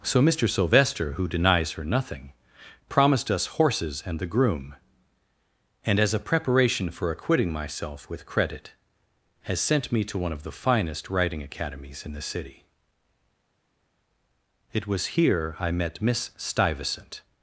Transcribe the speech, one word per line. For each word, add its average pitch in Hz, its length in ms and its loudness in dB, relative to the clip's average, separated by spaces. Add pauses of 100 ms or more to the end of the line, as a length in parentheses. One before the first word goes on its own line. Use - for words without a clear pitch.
So - 180 2
Mister 156 260 4
Sylvester 90 640 2
who 90 140 -2
denies 85 460 4
her 76 120 -8
nothing, 78 480 -4 (560)
promised 139 400 4
us - 280 -2
horses 82 480 0
and 85 140 -2
the 92 60 -2
groom, 85 500 0 (1080)
and 104 140 4
as 107 140 2
a 107 60 0
preparation 127 680 0
for 82 220 -4
acquitting 104 400 0
myself 76 580 -8
with 82 160 -10
credit, - 460 -2 (720)
has 95 180 -2
sent 147 300 0
me 110 120 2
to 101 140 -6
one 87 140 -2
of 73 120 -8
the 76 80 -8
finest 104 580 0
riding 87 320 0
academies 71 640 -10
in 78 80 -8
the 76 80 -10
city. - 440 -10 (2000)
It 107 140 -2
was 98 280 -2
here 87 440 2
I 87 120 0
met 87 320 0
Miss 117 340 0
Stuyvesant. - 840 -2 (200)